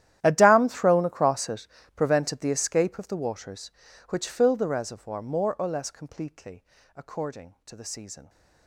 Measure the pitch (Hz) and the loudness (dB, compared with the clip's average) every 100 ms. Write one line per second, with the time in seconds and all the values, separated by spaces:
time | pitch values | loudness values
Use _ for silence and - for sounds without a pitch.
0 | _ _ 160 156 202 220 247 - 185 175 | _ _ 0 6 8 8 4 2 4 4
1 | 175 - 139 131 - 107 - _ _ - | 2 0 0 0 -6 -8 -12 _ _ -2
2 | 147 147 147 143 143 143 - 165 175 - | 2 2 0 -4 -4 -2 0 0 0 -4
3 | 196 185 123 110 - 95 - _ - - | -10 -6 -6 -6 -12 -14 -16 _ -20 -20
4 | - 180 - - 247 247 185 135 113 110 | -8 -8 -6 2 2 4 -2 -2 -4 -12
5 | - 104 117 160 208 - 180 156 135 _ | -8 -8 -4 -2 -2 -4 -4 -4 -8 _
6 | 151 - 156 - 101 90 _ _ _ - | -16 -10 -12 -12 -18 -18 _ _ _ -20
7 | - - 151 120 85 101 - 110 113 - | -12 -8 -8 -10 -20 _ -20 -16 -14 -14
8 | 104 - 69 _ _ _ | -16 -18 -20 _ _ _